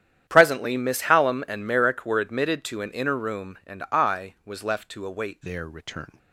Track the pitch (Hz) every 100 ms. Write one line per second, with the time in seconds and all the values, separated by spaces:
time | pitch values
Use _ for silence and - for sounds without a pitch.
0 | _ _ _ 160 165 131 117 127 127 127
1 | - 160 135 127 - 104 104 123 123 -
2 | 117 110 104 117 151 151 - 110 104 117
3 | 139 135 110 104 95 92 - 95 - 156
4 | 127 92 95 _ - 101 107 107 - 107
5 | 98 95 107 - 90 90 80 78 - 82
6 | 78 _ _